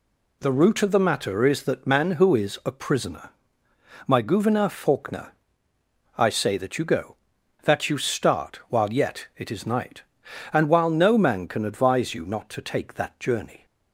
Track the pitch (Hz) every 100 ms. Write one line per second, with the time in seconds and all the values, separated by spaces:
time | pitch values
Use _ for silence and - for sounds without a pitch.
0 | _ _ _ _ 139 131 185 - 208 196
1 | 185 147 - 95 135 139 - 131 - 139
2 | 170 151 190 127 101 - - - - 135
3 | 98 - - _ _ _ _ _ _ -
4 | - 127 104 196 208 214 202 - - 135
5 | - - - _ _ _ _ _ _ _
6 | _ - 117 - 117 98 95 - 147 131
7 | - - _ _ _ _ - 147 - 147
8 | - - 170 104 69 - _ 117 104 120
9 | 131 - - - - 107 - 120 - -
10 | _ _ - - - 156 151 170 165 160
11 | 185 233 160 98 87 117 107 107 127 127
12 | 110 - 85 104 - - - 113 - -
13 | 92 _ 139 117 85 - _ _ _